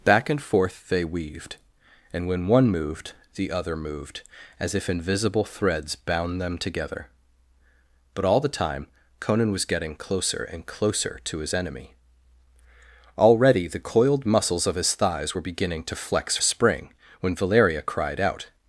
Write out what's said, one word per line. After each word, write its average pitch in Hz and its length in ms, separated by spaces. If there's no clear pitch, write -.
Back 107 260
and 147 120
forth - 480
they 90 160
weaved, 78 520
and 87 160
when 90 200
one 123 220
moved 80 440
the 92 160
other 85 260
moved 76 460
as 90 160
if 95 140
invisible 98 560
threads 80 500
bound 87 460
them 87 160
together. 82 500
But 95 120
all 104 160
the 147 80
time 71 380
Conan 110 320
was 92 100
getting 82 320
closer - 560
and 82 140
closer - 580
to - 140
his 76 160
enemy. 90 380
Already 113 500
the 90 120
coiled 135 460
muscles 104 420
of 90 80
his 90 200
thighs 76 400
were 90 80
beginning 87 440
to - 100
flex - 420
a - 60
spring, - 480
when 92 160
Valeria 92 460
cried 73 380
out. 92 300